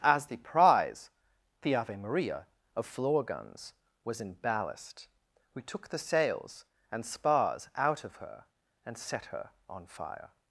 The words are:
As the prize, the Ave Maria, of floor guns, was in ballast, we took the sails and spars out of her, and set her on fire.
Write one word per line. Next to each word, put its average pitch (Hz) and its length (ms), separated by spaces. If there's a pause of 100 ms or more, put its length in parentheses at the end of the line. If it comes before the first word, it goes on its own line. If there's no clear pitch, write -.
As 147 220
the 120 120
prize, 117 720 (500)
the 139 140
Ave 113 200
Maria, 101 520 (280)
of 117 120
floor 139 360
guns, 55 500 (300)
was 113 160
in 98 140
ballast, 104 760 (460)
we 131 80
took - 280
the 160 100
sails - 680 (260)
and 113 140
spars 123 720
out 143 280
of 104 120
her, - 300 (380)
and 117 140
set - 280
her - 260 (180)
on 90 160
fire. - 460 (180)